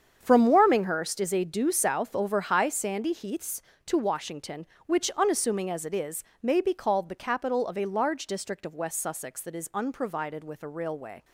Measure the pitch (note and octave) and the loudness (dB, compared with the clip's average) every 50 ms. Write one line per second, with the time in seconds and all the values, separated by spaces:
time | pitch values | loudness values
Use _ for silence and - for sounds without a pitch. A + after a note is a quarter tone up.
0 | _ _ _ _ - - B3 A#3+ A#3 A3+ C#4+ F#4+ G#4+ G#4 C4+ A3 F#3 F#3+ E3 D#3+ | _ _ _ _ 4 6 8 8 8 8 8 8 8 8 6 4 2 0 -2 -2
1 | E3 - - - G3+ E3+ G3 F#3+ F3+ E3 D#3+ G3+ B3 E4 F#4 - - F3 C3+ D#3 | -2 -6 -4 -4 -2 0 0 0 0 -2 -2 0 0 0 0 2 0 2 0 0
2 | E3 - - F#3+ G3+ G#3 G#3+ G3+ F#3 - - F3+ A3 D4+ - - - G3+ G3 G3+ | -4 -2 -2 -2 -2 0 -2 -2 0 2 2 2 2 2 0 -2 -4 -4 -4 -2
3 | A#3 E4 E4+ - - G3 A#3+ F4 - - - - _ _ _ _ _ - - D#4+ | -2 -4 -4 -4 -6 -8 -8 -6 -6 -8 -10 -10 _ _ _ _ _ -2 0 0
4 | A3+ G3 D#3+ D3+ - - E3 D3 - - D3 D3 E3 _ _ _ _ - E4+ F4 | 2 0 -2 -2 -6 -10 -10 -10 -10 -10 -10 -12 -12 _ _ _ _ 0 2 2
5 | F4 - - - F#4+ G#4 E4 - - A#3+ G#3 G3 F#3 F#3 F3 E3 D#3 D#3 F3+ G3 | 2 0 0 2 2 4 4 2 2 0 0 0 -2 -2 -4 -4 -4 -4 -2 -2
6 | D3+ D3 E3 - - _ _ _ - A#3+ D4 F4+ F#4 F#4+ F4+ - - A3 G3+ G3 | -4 -4 -8 -10 -12 _ _ _ 0 2 2 4 2 2 -2 0 2 2 2 2
7 | F3+ E3 F#3 - - B3+ A#3+ B3+ - B3+ B3 B3 A#3 - F3 G3+ G3+ G3 F#3+ G#3+ | 0 -4 -12 -10 -2 -2 -2 -2 0 0 0 0 0 0 -2 -2 -4 -2 0 0
8 | B3 D4 D#4+ C4 - - G3 F#3+ - - G3 _ - D#3+ D#3 D3+ E3 D#3+ - - | 0 0 0 -4 -6 -6 -6 -8 -6 -8 -8 _ -8 -12 -6 -6 -6 -4 -4 -4
9 | - E3 D#3+ - - B2+ _ - - F3 D#3+ E3+ E3 - - G3+ A#3 C4+ C4 - | -4 -4 -6 -6 -10 -10 _ -10 -10 -8 -8 -8 -8 -6 -4 -4 -4 -4 -4 -4
10 | C4+ G#3+ E3 D#3 D#3 D3+ D3+ D#3 D#3 D#3 D3+ - - D3 D3 E3 E3+ D#3+ D#3 D3 | -6 -4 -2 -4 -4 -4 -6 -8 -8 -10 -12 -10 -10 -10 -6 -4 -4 -4 -4 -6
11 | C3 A2 G2+ - _ _ | -8 -12 -14 -16 _ _